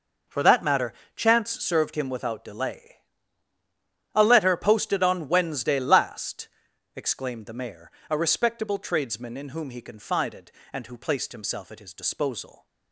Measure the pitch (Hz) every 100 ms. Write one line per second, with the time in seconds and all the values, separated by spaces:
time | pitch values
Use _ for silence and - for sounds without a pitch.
0 | _ _ _ 147 156 226 170 139 120 -
1 | - - 226 233 214 - - 165 151 156
2 | 135 127 123 110 - 104 127 - - -
3 | _ _ _ _ _ _ _ _ _ _
4 | _ 208 214 240 185 175 - 220 - 196
5 | 180 185 139 180 170 143 151 139 131 175
6 | 104 - - - - _ _ _ _ -
7 | - - 131 117 104 117 123 85 85 _
8 | - 151 160 - 233 233 196 202 - 165
9 | 127 104 123 127 143 151 147 123 120 113
10 | - 175 131 101 90 _ - 139 117 120
11 | - 139 - 113 104 110 92 107 98 -
12 | - - 143 113 - - _ _ _